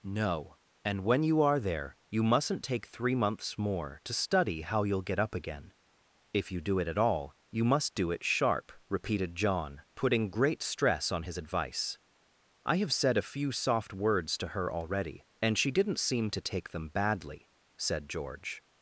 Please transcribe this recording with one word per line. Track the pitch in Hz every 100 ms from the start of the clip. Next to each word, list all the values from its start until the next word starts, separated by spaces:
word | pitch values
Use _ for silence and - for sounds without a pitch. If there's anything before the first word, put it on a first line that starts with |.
"No: | 98 104 104 82 71 - _ _
and | 104 98
when | 95 131
you | 156 156
are | 143 143
there | 98 80 69 - _
you | 110
mustn't | 113 123 - 196
take | - 123 -
three | - 123
months | 127 104 104 - -
more | 104 92 73 73
to | -
study | 120 - 190 135 80
how | 80 107
you'll | 104 95
get | 90 92
up | 110
again. | 90 80 73 - _ _ _ _ _ _
If | 104 -
you | 90
do | 80 95
it | 82
at | 85
all, | 113 82 69 _ _
you | 110
must | 117 143 -
do | - 85
it | 85
sharp," | - - 131 76 - - _
repeated | 95 - 104 92
John, | 85 101 92 73 69 -
putting | - 131 117 107
great | 101 139 -
stress | - - 131 80 -
on | 87 85
his | 85
advice. | 78 90 76 - - - _ _ _ _ _ _
"I | - 175
have | 190
said | - 135 110
a | -
few | 139 143
soft | - - 113 -
words | 95 104 101 80 -
to | 90
her | 101 90
already, | 85 82 98 85 64 _ _
and | 113 110
she | 143
didn't | 131 202 -
seem | - 123 110
to | 98
take | - 95 -
them | 85 78
badly," | 98 104 101 76 71 _ _ _ -
said | - 80 71
George. | 82 69 71 - - _ _